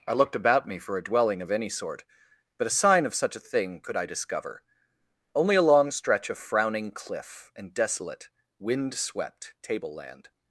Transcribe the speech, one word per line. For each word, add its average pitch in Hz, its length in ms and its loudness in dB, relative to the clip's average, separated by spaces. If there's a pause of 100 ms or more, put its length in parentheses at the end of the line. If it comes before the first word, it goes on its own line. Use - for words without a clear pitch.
I 113 60 -2
looked 110 220 2
about 120 320 4
me 92 120 -8
for 95 180 -6
a 90 60 -4
dwelling 104 380 2
of 87 100 -6
any 107 180 -2
sort, 78 340 -8 (540)
but 113 100 -2
a 113 40 -2
sign 190 340 4
of 113 80 -4
such - 220 -2
a 110 40 -10
thing 92 400 -2
could - 160 -10
I 90 100 -2
discover: - 580 -8 (720)
only, 190 200 4
a 185 60 6
long 147 300 6
stretch - 380 0
of 107 80 -6
frowning 107 540 -2
cliff - 640 -12
and 95 180 -14
desolate, 98 560 -4 (300)
wind 131 340 -2
swept, - 680 -8
tableland. 76 680 -10 (220)